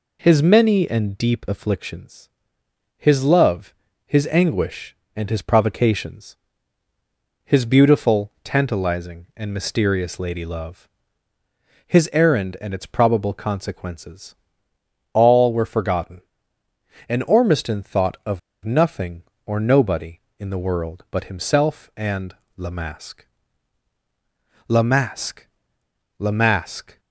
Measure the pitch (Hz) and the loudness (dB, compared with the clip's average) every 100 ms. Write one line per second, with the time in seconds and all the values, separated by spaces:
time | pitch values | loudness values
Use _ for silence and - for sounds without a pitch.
0 | _ _ 175 151 160 214 226 202 175 113 | _ _ 2 4 6 4 4 2 0 -2
1 | 101 98 120 120 - 101 107 101 - 90 | -2 -2 -2 -2 -4 -6 -2 -4 -4 -14
2 | 92 - _ _ _ _ _ _ _ _ | -16 -20 _ _ _ _ _ _ _ _
3 | 151 139 135 175 127 87 - _ _ _ | 2 2 2 4 4 2 -12 _ _ _
4 | _ 147 147 165 180 98 82 - - _ | _ 0 2 2 2 0 -4 -6 -20 _
5 | _ 107 104 110 - 113 107 - 120 107 | _ -8 -4 -4 2 2 2 2 0 0
6 | 85 95 - _ _ _ _ _ _ _ | -6 -16 -20 _ _ _ _ _ _ _
7 | _ _ _ _ _ 139 117 131 139 147 | _ _ _ _ _ 0 4 6 6 6
8 | 120 107 104 _ - 139 139 104 92 87 | 2 0 -2 _ -4 -2 0 -2 -2 -4
9 | 87 87 87 - 107 98 - - 101 95 | -8 -16 -20 -10 -8 -6 -6 -2 0 0
10 | 87 - 90 87 82 82 80 85 _ _ | -4 -6 -8 -6 -8 -8 -10 -14 _ _
11 | _ _ _ _ _ _ _ _ _ 175 | _ _ _ _ _ _ _ _ _ 0
12 | 160 151 165 123 92 - 104 95 - - | 2 0 2 2 -2 -8 -10 -10 -8 0
13 | 117 113 101 - 107 98 - - 90 85 | 2 2 -2 -4 -6 -6 -6 -10 -12 -12
14 | - 95 - _ _ _ _ _ _ _ | -16 -20 -20 _ _ _ _ _ _ _
15 | _ 110 117 123 123 117 110 113 95 87 | _ 4 6 6 4 0 -2 -2 -2 -4
16 | 82 92 _ _ _ _ _ _ _ - | -4 -16 _ _ _ _ _ _ _ -20
17 | - 120 131 220 240 151 - 104 - 98 | -6 -6 2 2 4 0 -2 -6 -2 -2
18 | 92 - - 92 _ _ 110 135 170 - | -2 -4 -8 -8 _ _ -4 0 0 -2
19 | 90 85 _ _ - 104 110 139 104 82 | -8 -10 _ _ -6 -4 2 2 2 -2
20 | 82 80 _ _ 98 95 92 90 82 82 | -6 -18 _ _ -8 -6 -4 -4 -6 -12
21 | _ 92 - 92 - 147 156 - _ - | _ -8 -8 -12 -2 0 0 -4 _ -8
22 | 104 98 92 - _ - 87 87 80 76 | -6 -6 -8 -16 _ -12 -10 -8 -10 -12
23 | - - _ _ _ _ _ _ _ _ | -20 -20 _ _ _ _ _ _ _ _
24 | _ _ _ _ _ _ - 117 117 135 | _ _ _ _ _ _ 0 0 2 0
25 | 120 - - - _ _ _ _ _ _ | -2 -10 -14 -14 _ _ _ _ _ _
26 | _ _ 104 104 113 98 - - - _ | _ _ -4 0 0 0 -4 -18 -18 _
27 | _ | _